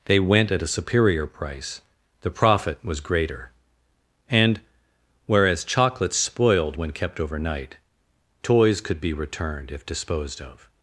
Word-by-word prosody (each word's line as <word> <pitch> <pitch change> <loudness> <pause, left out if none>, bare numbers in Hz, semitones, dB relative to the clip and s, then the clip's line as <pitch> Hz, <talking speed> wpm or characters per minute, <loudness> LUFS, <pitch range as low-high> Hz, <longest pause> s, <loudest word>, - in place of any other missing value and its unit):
They 100 0 +5
went 105 +3 +4
at 95 - 0
a - - -4
superior 100 -11 +2
price; 70 -2 -10 0.4
the - - -4
profit - - +2
was 75 -3 -5
greater; 80 -2 -3 0.8
and, 110 -1 +4 0.7
whereas 95 -6 +4
chocolates 125 -8 +1
spoiled 100 -11 +2
when 80 -2 -6
kept - - -6
overnight, 75 -3 -6 0.7
toys 110 -5 +4
could 80 - -5
be 85 -3 -3
returned 75 -2 -7
if 70 - -12
disposed 75 -4 -6
of. - - -18
85 Hz, 135 wpm, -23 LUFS, 75-105 Hz, 0.8 s, They